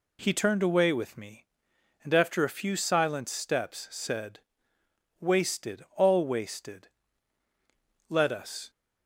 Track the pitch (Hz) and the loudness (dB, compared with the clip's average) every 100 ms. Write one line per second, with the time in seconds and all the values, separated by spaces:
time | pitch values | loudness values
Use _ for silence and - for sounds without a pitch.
0 | _ _ 208 190 208 202 185 175 170 135 | _ _ -2 0 0 2 2 4 2 2
1 | 107 - 104 110 _ _ _ _ _ _ | -4 -10 -16 -18 _ _ _ _ _ _
2 | 151 165 165 - 143 - 196 190 - 175 | 2 4 4 2 0 0 -4 -2 0 2
3 | 156 147 120 - - 143 101 - - - | 2 -2 -6 -10 -2 -2 -2 -12 -14 -12
4 | - 113 107 101 _ _ _ _ _ _ | -6 -6 -6 -16 _ _ _ _ _ _
5 | _ _ 170 185 180 - 113 98 - - | _ _ 2 2 2 -6 -8 -12 -14 2
6 | 190 185 147 120 104 - - 98 _ _ | 4 4 2 -2 -4 -10 -14 -16 _ _
7 | _ _ _ _ _ _ _ _ _ _ | _ _ _ _ _ _ _ _ _ _
8 | _ 160 151 107 - - - _ _ _ | _ 0 2 -2 -10 -14 -16 _ _ _